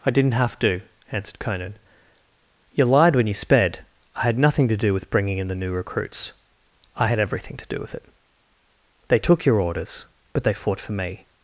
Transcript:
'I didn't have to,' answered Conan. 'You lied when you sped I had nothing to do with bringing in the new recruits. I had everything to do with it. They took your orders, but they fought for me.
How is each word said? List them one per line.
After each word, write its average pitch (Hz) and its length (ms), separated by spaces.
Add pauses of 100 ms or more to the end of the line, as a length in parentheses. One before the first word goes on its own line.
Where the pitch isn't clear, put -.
'I 135 60
didn't 135 220
have 120 260
to,' 92 220 (300)
answered - 280
Conan. 95 380 (960)
'You 135 120
lied 143 300
when 120 120
you 104 60
sped 101 520 (300)
I - 80
had 117 140
nothing 143 300
to 110 100
do 104 160
with 95 160
bringing 98 280
in 95 100
the 92 80
new 92 160
recruits. - 640 (640)
I 117 120
had 110 140
everything - 380
to - 100
do - 120
with - 140
it. - 100 (1040)
They 117 120
took - 260
your 113 140
orders, 85 480 (260)
but 123 100
they 107 100
fought - 260
for - 120
me. 92 360 (160)